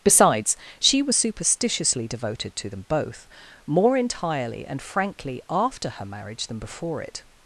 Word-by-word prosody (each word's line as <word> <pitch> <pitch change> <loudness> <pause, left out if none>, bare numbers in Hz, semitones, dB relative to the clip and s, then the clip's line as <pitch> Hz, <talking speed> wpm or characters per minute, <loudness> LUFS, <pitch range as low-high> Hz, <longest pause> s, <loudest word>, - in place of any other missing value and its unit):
Besides, 200 -1 +7 0.2
she 275 0 +6
was 250 -4 +2
superstitiously 175 - +2
devoted 115 -1 -7
to 100 - -6
them 95 -1 -13
both, 155 -2 -4 0.4
more 210 - +4
entirely 160 - -3
and 135 - -9
frankly 190 -10 -5
after 250 +4 -1
her 100 - -11
marriage 105 +2 -9
than 115 -2 -9
before 155 +9 -8
it. - - -11
155 Hz, 145 wpm, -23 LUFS, -, 0.4 s, Besides